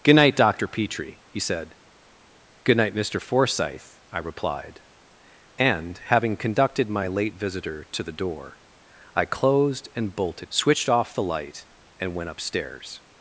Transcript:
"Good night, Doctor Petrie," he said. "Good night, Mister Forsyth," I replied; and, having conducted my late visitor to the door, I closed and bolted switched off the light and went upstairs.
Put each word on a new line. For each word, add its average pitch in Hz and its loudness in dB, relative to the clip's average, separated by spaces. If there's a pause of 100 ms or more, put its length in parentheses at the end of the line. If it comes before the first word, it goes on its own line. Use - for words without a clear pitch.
"Good 147 10
night, 147 8
Doctor 107 4
Petrie," - -6
he 104 -8
said. 82 -4 (880)
"Good 120 4
night, 107 2
Mister 107 -2
Forsyth," 98 -2 (100)
I - -6
replied; 80 -6 (800)
and, 90 0
having 113 2
conducted 120 0
my 104 -2
late 98 -2
visitor 87 -6
to - -8
the 82 -6
door, 78 -8 (540)
I 87 2
closed 139 0
and 107 -4
bolted 90 -6
switched - 0
off 120 2
the 113 -2
light 78 -6 (300)
and 92 -4
went 85 -6
upstairs. - -10 (160)